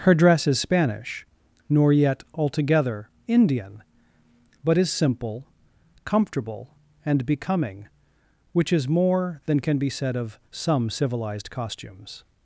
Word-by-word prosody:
Her 185 Hz, -1 st, +7 dB
dress 170 Hz, -1 st, +6 dB
is 135 Hz, -5 st, +3 dB
Spanish 130 Hz, -12 st, -1 dB, 0.4 s
nor 150 Hz, 0 st, +5 dB
yet 145 Hz, -2 st, +3 dB
altogether 145 Hz, -7 st, 0 dB, 0.2 s
Indian, 125 Hz, -, +2 dB, 0.8 s
but 165 Hz, +2 st, +3 dB
is 180 Hz, -1 st, +3 dB
simple, 125 Hz, -4 st, -2 dB, 0.6 s
comfortable 135 Hz, -, -2 dB, 0.3 s
and 145 Hz, -3 st, +1 dB
becoming, 135 Hz, -, -3 dB, 0.6 s
which 170 Hz, -1 st, +1 dB
is 145 Hz, -6 st, +1 dB
more 180 Hz, -1 st, +1 dB
than 150 Hz, -2 st, +2 dB
can 150 Hz, +1 st, 0 dB
be 140 Hz, 0 st, -2 dB
said 130 Hz, -1 st, -4 dB
of 115 Hz, -3 st, -7 dB
some 140 Hz, -9 st, -1 dB
civilized 110 Hz, -5 st, -4 dB
costumes. 105 Hz, -4 st, -10 dB
145 Hz, 120 wpm, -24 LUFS, 115-165 Hz, 0.8 s, Her